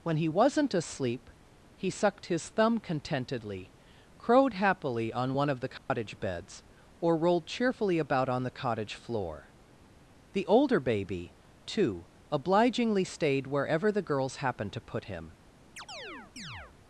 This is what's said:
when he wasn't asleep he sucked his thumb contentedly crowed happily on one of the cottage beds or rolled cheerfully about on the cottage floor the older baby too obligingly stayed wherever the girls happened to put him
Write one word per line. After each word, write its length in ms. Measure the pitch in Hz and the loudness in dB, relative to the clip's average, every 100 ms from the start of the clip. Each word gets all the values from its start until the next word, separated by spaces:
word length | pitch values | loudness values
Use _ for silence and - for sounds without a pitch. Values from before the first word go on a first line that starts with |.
when 140 | 170 156 | 0 0
he 120 | 160 | 2
wasn't 480 | 165 269 311 285 | 4 4 4 2
asleep 540 | 185 - - 127 123 - - - - - | 0 -2 -4 -2 -2 -10 -20 -20 -20 -20
he 160 | - 185 | -6 -4
sucked 360 | - 208 - - | 0 0 0 -4
his 220 | 170 - | -4 -2
thumb 300 | - 220 226 | 0 2 2
contentedly 960 | - 156 - 143 123 123 104 98 92 - - - - - | -2 -6 -2 -4 -2 -6 -6 -10 -12 -20 -20 -20 -20 -10
crowed 360 | - 247 269 | 4 6 6
happily 600 | 185 202 180 143 117 113 | 2 0 2 -2 -2 -2
on 220 | 120 127 | -2 -2
one 160 | 139 143 | 0 0
of 120 | 131 | -2
the 80 | 127 | -6
cottage 520 | - - 127 107 - | -10 -4 -4 -4 -6
beds 440 | 101 87 - - - - - - | -6 -6 -10 -20 -20 -20 -20 -2
or 160 | 170 165 | 0 2
rolled 300 | 170 175 165 | 4 2 -2
cheerfully 520 | - 247 - 202 165 | 0 0 2 0 0
about 300 | 147 131 131 | 2 2 2
on 140 | 127 | 0
the 80 | 127 | -2
cottage 440 | - 131 110 104 | -4 -2 -2 -4
floor 540 | - - 113 87 73 - - - - - - - - - | -10 -6 -4 -4 -8 -16 -20 -20 -20 -20 -20 -20 -20 -6
the 140 | 202 170 | -6 4
older 340 | 220 285 208 | 6 6 2
baby 540 | 131 107 95 92 87 - - - - | 2 0 0 -6 -8 -16 -20 -20 -6
too 400 | - 151 87 - - - | 0 0 0 -10 -20 -6
obligingly 720 | 147 170 196 247 226 233 202 | -4 2 4 4 2 2 2
stayed 420 | 185 - 156 139 135 | 0 0 2 2 0
wherever 460 | 139 131 156 214 | -2 0 0 2
the 100 | 208 | 0
girls 340 | 165 143 131 - | 0 0 -2 -2
happened 360 | 135 - 104 | -2 -2 -6
to 80 | 110 | -6
put 240 | - 120 | -8 -8
him 300 | - 87 82 - - - - 880 - 622 508 1017 719 - - - 640 - | -6 -10 -12 -18 -20 -20 -20 -18 -16 -14 -12 -14 -16 -16 -14 -14 -16 -20